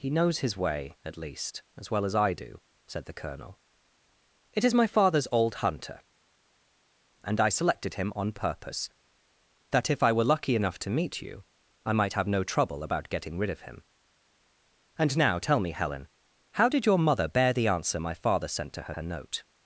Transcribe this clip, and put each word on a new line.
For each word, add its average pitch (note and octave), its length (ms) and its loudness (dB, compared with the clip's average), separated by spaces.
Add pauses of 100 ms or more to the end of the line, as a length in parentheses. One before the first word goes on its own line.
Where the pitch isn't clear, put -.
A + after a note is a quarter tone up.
"He C3+ 80 -4
knows E3 300 2
his G#2+ 180 -2
way, D2+ 380 -2 (100)
at D#2+ 100 -8
least, - 460 -10 (160)
as G#2+ 140 -10
well G#2 140 0
as G2 100 -2
I G#2 180 4
do," A#1+ 260 -10 (280)
said - 180 -8
the - 80 -14
colonel. C#2 460 -10 (920)
"It G#3 120 0
is B3 100 4
my A#3+ 140 4
father's F3+ 440 4
old A2+ 300 2
hunter, - 400 -2 (1200)
and G#2+ 160 -2
I G#2+ 100 4
selected - 460 -2
him G2 220 -2
on G#2 180 -2
purpose, - 560 -6 (800)
that B2 200 0
if C#3+ 140 2
I A#2 80 6
were A2+ 140 4
lucky C#3 300 2
enough G2+ 240 0
to F#2+ 100 -6
meet D3+ 320 -4
you, - 240 -14 (400)
I A2 80 0
might G#2 260 2
have F#2+ 80 0
no G2 160 2
trouble D2+ 400 -2
about D2+ 240 -4
getting E2 300 -6
rid G2+ 120 -2
of E2 120 -8
him. - 220 -16 (1120)
And D3 180 2
now A2+ 240 2
tell C#3 220 2
me, F2 100 -2
Helen, C#2+ 380 -4 (460)
how A3+ 120 4
did C4 180 0
your G3 120 6
mother C#3 320 4
bear B2+ 240 4
the A#2+ 140 2
answer F2 300 0
my E2 160 -2
father F#2 360 0
sent C#2+ 240 -6
to D#2 80 -8
her E2 140 -10
her E2 140 -8
note?" E2 420 -8 (200)